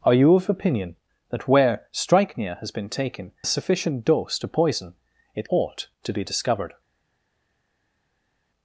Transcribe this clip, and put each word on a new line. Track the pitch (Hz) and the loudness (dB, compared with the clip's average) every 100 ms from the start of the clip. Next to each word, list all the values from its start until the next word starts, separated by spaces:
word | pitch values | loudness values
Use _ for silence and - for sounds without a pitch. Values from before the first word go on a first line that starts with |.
Are | - | 4
you | 127 143 | 6 6
of | 185 185 | 6 2
opinion | 190 190 120 92 - _ _ _ | -2 0 -2 -6 -12 _ _ _
that | 120 - | -8 4
where | 139 131 117 _ | 4 4 0 _
strychnia | - - 180 202 - 98 87 | -10 2 2 2 -4 -6 -6
has | 107 | -10
been | - 101 | -10 -8
taken | - 135 - 92 _ | -6 -6 -8 -16 _
a | |
sufficient | - - - 180 170 131 | -6 -4 -2 -2 -2 -2
dose | 113 143 - - | 0 0 0 -8
to | - | -4
poison | - 165 - 90 _ _ _ _ | 0 0 -2 -10 _ _ _ _
it | - 107 | -10 -4
ought | 175 87 - - _ | -2 -2 -8 -16 _
to | - | -8
be | 101 | -6
discovered? | 95 - - 107 85 - _ _ _ _ _ _ _ _ _ _ _ _ _ _ _ _ _ _ | -6 -6 -4 -4 -6 -12 _ _ _ _ _ _ _ _ _ _ _ _ _ _ _ _ _ _